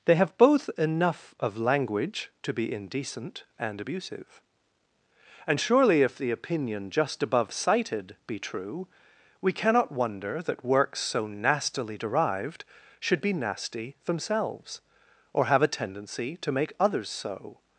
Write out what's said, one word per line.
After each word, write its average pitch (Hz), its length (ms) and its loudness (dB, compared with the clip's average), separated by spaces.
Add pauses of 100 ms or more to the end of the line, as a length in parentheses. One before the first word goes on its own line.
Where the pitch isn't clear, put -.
They 170 100 8
have 175 220 2
both 285 400 6
enough 160 600 0
of 107 180 -2
language 120 720 0 (140)
to 139 100 -4
be 117 200 -2
indecent 117 720 -8 (160)
and 107 220 -6
abusive. - 600 -10 (1040)
And 147 140 0
surely 226 420 6
if 127 140 4
the 131 140 -4
opinion 110 600 -4
just - 320 -2
above 120 300 2
cited 180 640 -2 (120)
be 107 120 -6
true, 113 480 -8 (540)
we 190 120 2
cannot 226 380 2
wonder 113 500 -2
that 139 240 -4
works 131 340 2
so - 280 -4
nastily 107 680 -2
derived 117 680 -2 (340)
should 151 220 0
be 202 100 0
nasty 120 640 -4 (120)
themselves, 175 760 -4 (520)
or 135 120 4
have 131 160 6
a 151 60 6
tendency 117 720 -6
to 151 100 -2
make 135 280 -2
others 175 300 2
so. - 480 -10 (220)